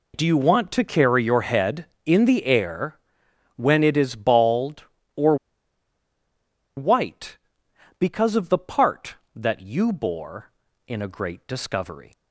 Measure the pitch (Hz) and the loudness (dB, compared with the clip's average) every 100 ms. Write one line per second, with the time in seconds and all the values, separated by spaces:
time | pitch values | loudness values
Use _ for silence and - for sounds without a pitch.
0 | _ - 165 156 139 220 185 - - 165 | _ -4 0 2 4 2 0 -4 -2 2
1 | 131 123 113 120 107 117 95 151 - _ | 4 4 2 0 2 0 0 -4 -14 _
2 | - 180 240 247 127 123 87 85 143 _ | 0 2 4 2 2 0 0 -6 -10 _
3 | _ _ _ _ _ - 123 156 151 147 | _ _ _ _ _ -4 0 2 2 2
4 | 131 113 107 120 113 120 139 160 _ _ | -2 -2 2 4 4 0 -4 -12 _ _
5 | _ - 151 147 _ _ _ _ _ _ | _ -2 0 0 _ _ _ _ _ _
6 | _ _ _ _ _ _ _ - 139 247 | _ _ _ _ _ _ _ -8 0 0
7 | 110 _ - - _ _ _ _ _ _ | 0 _ -20 -20 _ _ _ _ _ _
8 | 180 - 226 214 175 180 - - 226 - | -4 0 0 0 0 -2 -2 2 2 0
9 | - - _ - 113 107 95 135 226 185 | -16 -20 _ -4 -4 -4 -6 -4 -2 -2
10 | 104 82 76 90 - _ _ _ _ 113 | -4 -6 -10 -16 -18 _ _ _ _ -8
11 | 101 - 92 87 - 127 - 98 85 73 | -8 -6 -8 -8 -12 -12 -6 -8 -8 -14
12 | 57 _ _ | -20 _ _